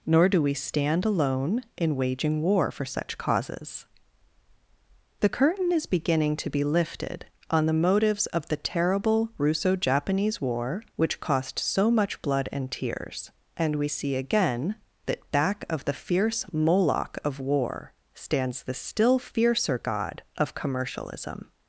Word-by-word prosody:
Nor 165 +3 +6
do 185 -4 +4
we 145 -1 +2
stand 150 +5 0
alone 160 - +1
in 160 -5 0
waging 135 +4 0
war 190 +4 +3
for - - -6
such - - -5
causes. - - -3 1.3
The 205 - +4
curtain 350 +6 +2
is 320 -3 +1
beginning 160 -4 +2
to - - -3
be 145 0 0
lifted 160 +3 -1 0.2
on 160 -1 +3
the 160 - +2
motives 205 +5 +3
of 170 -3 -3
the 155 - -1
terrible 200 +6 +1
Russo 155 +6 +2
Japanese 195 - +1
war, 130 - -2
which 160 - 0
cost 130 -2 -1
so 200 +4 +2
much 215 -4 +1
blood 135 -2 0
and 135 -2 -4
tears. - - -5 0.2
And 155 -2 0
we 145 0 0
see 140 -2 -2
again 150 - +1 0.3
that - - -5
back 155 +8 +1
of 160 -4 -3
the 140 - 0
fierce 205 - 0
Moloch 160 0 +2
of 140 -2 -3
war 135 -2 -2 0.2
stands 130 -1 -2
the 130 - -5
still 240 - +3
fiercer 230 - +1
god 105 -4 -4
of - - -1
Commercialism. 130 -1 -5
160 Hz, 145 wpm, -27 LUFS, 140-195 Hz, 1.3 s, Nor